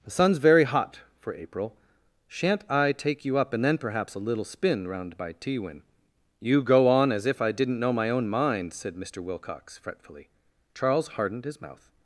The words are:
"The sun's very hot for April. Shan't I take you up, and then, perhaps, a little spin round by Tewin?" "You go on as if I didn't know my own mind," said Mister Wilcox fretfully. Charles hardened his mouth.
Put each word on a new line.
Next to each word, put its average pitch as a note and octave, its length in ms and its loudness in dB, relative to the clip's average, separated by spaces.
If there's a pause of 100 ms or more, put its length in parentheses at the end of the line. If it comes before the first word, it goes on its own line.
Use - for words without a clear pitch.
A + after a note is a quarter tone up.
"The - 80 -16
sun's F#3 280 4
very D#3 240 8
hot C3 360 -2 (200)
for - 140 -10
April. F#2+ 440 -8 (500)
Shan't G3+ 420 -2
I C#3+ 220 2
take C#3+ 340 -4
you C3+ 120 0
up, C3+ 160 0
and A#2 100 0
then, D3+ 140 2
perhaps, A2 380 -6
a G2+ 40 -8
little G#2+ 260 -4
spin A#2+ 420 -2
round F2+ 300 -8
by E2+ 160 -8
Tewin?" F#2+ 500 -8 (560)
"You C3 240 2
go C3 240 6
on C3 240 6
as G#2 160 -2
if C3+ 120 -2
I A2 120 0
didn't B2 280 -2
know B2 140 0
my A2+ 160 0
own A#2+ 180 0
mind," G#2 460 -2
said F2 240 -10
Mister F#2 240 -10
Wilcox F2 560 -10
fretfully. - 540 -16 (420)
Charles C3+ 360 0
hardened A2 360 -4
his D3 160 -10
mouth. - 300 -18 (140)